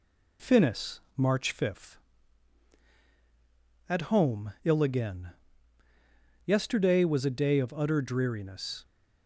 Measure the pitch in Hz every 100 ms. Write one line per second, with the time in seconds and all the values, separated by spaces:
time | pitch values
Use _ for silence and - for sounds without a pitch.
0 | _ _ _ _ - 247 139 101 - -
1 | _ - 131 131 - - 120 92 - -
2 | _ _ _ _ _ _ _ _ _ _
3 | _ _ _ _ _ _ _ _ - 180
4 | 151 220 151 107 104 - 165 156 147 127
5 | 110 90 90 - _ _ _ _ _ _
6 | _ _ _ _ - 202 - 226 185 180
7 | 175 147 139 123 143 143 127 147 151 156
8 | 127 127 127 110 95 92 - - - _
9 | _ _